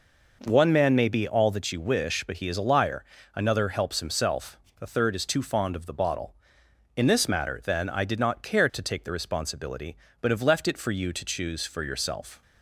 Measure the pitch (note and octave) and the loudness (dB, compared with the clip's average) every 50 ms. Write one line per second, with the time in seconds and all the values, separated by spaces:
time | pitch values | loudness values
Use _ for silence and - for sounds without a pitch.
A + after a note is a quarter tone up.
0 | _ _ _ _ _ _ _ _ - - A2 C3+ D#3 E3 D#3+ D3+ C#3+ C#3 C3 B2+ | _ _ _ _ _ _ _ _ -2 4 6 6 8 8 6 6 6 6 6 6
1 | A#2+ A2 G#2 A2+ G#2 - - A#2 A2 G#2+ G2+ G#2 F2+ - - E2+ D#2+ G#2+ C3 F#2+ | 4 4 2 0 -2 2 4 4 4 4 2 0 -4 -4 -6 -4 -2 0 0 0
2 | D#2 D#2 - - - - F2+ F2 F#2 F2+ F2 G2+ G2 A#2 C#3 C#3+ A2 D#2+ C#2 B1+ | 0 -2 -2 -4 -4 -6 -8 -6 -4 -4 -2 -2 0 2 4 4 4 2 -2 -8
3 | _ _ - - - _ _ G#2 G#2 A2 A2 A2 G#2 F#2+ - - G2 - - - | _ _ -20 -20 -20 _ _ -2 0 2 2 2 0 0 0 -2 -2 -2 -2 -6
4 | E2+ D#2+ - - A#2+ G2 D2 C2 - - - _ _ _ _ _ - - - B2 | -6 -4 -2 0 0 0 0 -2 -6 -12 -20 _ _ _ _ _ -16 -4 0 0
5 | A#2 A2+ G2 F2+ - - - C#3 B2+ - - G#2+ G2 F#2 F2+ E2+ E2+ F2 D2 C#2 | 0 2 0 -2 -4 -4 -4 -4 -4 -2 0 0 0 0 -4 -6 -8 -10 -4 -2
6 | F#2+ F2 C#2+ G#1 - - - _ _ _ _ _ _ _ _ _ _ _ _ - | -2 -2 -2 -4 -8 -12 -14 _ _ _ _ _ _ _ _ _ _ _ _ 2
7 | A#2 C#3+ A3 A#3+ - - G2 E2 C#2+ - C2 A#1+ - - F2+ E2 F2+ F#2+ - G2 | 4 4 4 2 2 0 0 -2 -2 -4 -6 -6 -4 -2 -2 -2 -2 -2 -2 -2
8 | G2 G2+ A2 A2 A#2+ A#2 - - - - - G#3+ F3 B2+ - - F#2+ - G#2+ E2+ | -2 -2 0 0 0 -2 -2 -4 -8 -2 2 2 2 2 0 -4 -6 -6 -6 -6
9 | - E2 F2 E2+ - - - D#2+ D#2+ - - D2 D2+ C#2 C2 C2 D2 E2 - _ | -6 -6 -6 -6 -4 -4 -4 -4 -4 -6 -8 -8 -8 -8 -8 -8 -10 -12 -12 _
10 | - _ _ _ - A#2 A#2 G#2+ B2 C#3+ D#3+ D3+ - F3+ - - - B2 G#2 F#2 | -20 _ _ _ 0 0 0 4 4 4 4 4 2 -4 -4 -2 -4 -4 -2 -2
11 | F#2 F2+ E2+ - - - - - F2+ E2 E2 D#2+ - - - E2+ D#2+ C#2 C2+ - | -4 -4 -4 -6 -8 -8 -6 -6 -6 -6 -6 -8 -8 -8 -6 -8 -6 -6 -4 -4
12 | - - B1+ G#1 - - - - _ _ _ _ | -4 -6 -6 -8 -12 -16 -20 -20 _ _ _ _